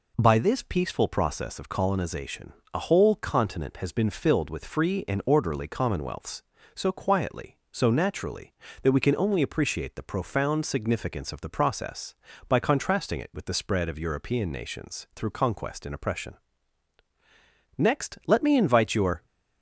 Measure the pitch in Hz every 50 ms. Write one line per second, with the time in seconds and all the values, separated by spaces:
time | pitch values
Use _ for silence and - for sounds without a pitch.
0 | _ _ _ - 107 117 110 110 123 190 262 - - _ - 185 180 - - -
1 | 113 - - - 85 73 - - 64 55 - - - - - - 92 95 98 95
2 | 90 80 82 76 69 - - - 50 - - _ _ _ - - - - 165 180
3 | 202 214 214 _ - - - 135 113 101 - 85 76 62 - - 95 87 - 117
4 | 110 107 - - - 160 135 92 76 - 80 76 - - - 156 160 175 196 196
5 | - - 98 101 - - 143 151 101 85 73 71 71 - - - 131 120 101 80
6 | 71 62 50 - - - - - _ _ _ _ - _ _ - - 285 285 -
7 | - - 196 185 123 - - - - - _ _ _ _ - - 131 117 117 143
8 | 180 196 - - - 76 58 50 50 - _ _ - - - - - 135 131 135
9 | - 143 139 - 175 214 208 180 143 - - - 151 - - - 71 - _ -
10 | - - - 98 87 - - 135 139 147 151 156 151 - - 123 107 113 117 110
11 | - 90 - 78 65 - - 76 - 78 - - 147 139 - - - - - -
12 | - - _ _ _ - - - - - 131 123 - - 147 131 - - 190 196
13 | - - - 67 57 - - - - - 90 - - - 101 92 85 82 76 76
14 | 80 82 73 71 - - 123 120 104 85 71 60 - - - - - - - -
15 | - _ _ - - 107 - - 139 123 101 - - - - - - 73 73 -
16 | - 107 92 - - - - _ _ _ _ _ _ _ _ _ _ _ _ _
17 | _ _ _ _ _ _ _ _ _ _ _ _ _ _ _ - 147 214 - _
18 | - - - - _ - 196 - - 294 294 269 208 117 123 117 113 - - 113
19 | 98 90 87 - _ _ _ _ _ _ _ _